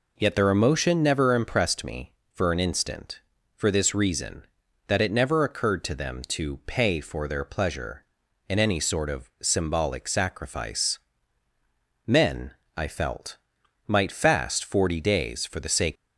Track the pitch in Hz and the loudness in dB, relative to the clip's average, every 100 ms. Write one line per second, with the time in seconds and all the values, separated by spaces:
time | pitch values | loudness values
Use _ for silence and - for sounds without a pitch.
0 | _ _ 104 101 98 98 120 160 175 175 | _ _ 0 4 4 6 4 4 2 4
1 | 151 135 127 123 113 110 87 - - 58 | 4 4 4 2 2 0 0 -2 -6 -10
2 | - _ _ - 90 85 90 80 - - | -12 _ _ -2 2 2 0 -2 -4 -8
3 | - - _ _ _ _ 110 98 92 101 | -12 -18 _ _ _ _ 2 4 2 2
4 | 101 76 62 - - _ _ _ - 101 | 0 0 -6 -12 -20 _ _ _ -2 2
5 | 107 113 131 160 143 - 113 95 - 71 | 2 2 2 2 0 0 0 0 -4 -6
6 | 69 64 - - 76 67 - - 113 82 | -6 -8 -8 -6 -4 -6 -6 0 0 0
7 | - 80 73 71 69 - 95 - 57 53 | -4 -6 -4 -4 -4 -2 -2 -4 -12 -14
8 | _ _ _ _ _ 98 107 82 - 85 | _ _ _ _ _ 0 2 0 -2 -2
9 | 73 69 - _ - 92 78 82 76 65 | -4 -6 -10 _ -2 -2 0 0 -2 -4
10 | - - 92 - 76 - 55 - - - | -4 -2 -2 -6 -12 -8 -8 -4 -4 -4
11 | _ _ _ _ _ _ _ _ _ _ | _ _ _ _ _ _ _ _ _ _
12 | - 139 120 64 65 _ _ - 76 - | 2 4 4 0 -10 _ _ -6 -6 -2
13 | 73 57 - - _ _ _ _ - 104 | -4 -4 -14 -18 _ _ _ _ 0 0
14 | 98 - 156 101 58 - - 101 95 85 | 0 2 2 2 -2 -6 -2 2 2 2
15 | 87 98 60 58 - 80 69 - 82 - | 2 0 0 -6 -8 -8 -4 0 0 -2
16 | _ | _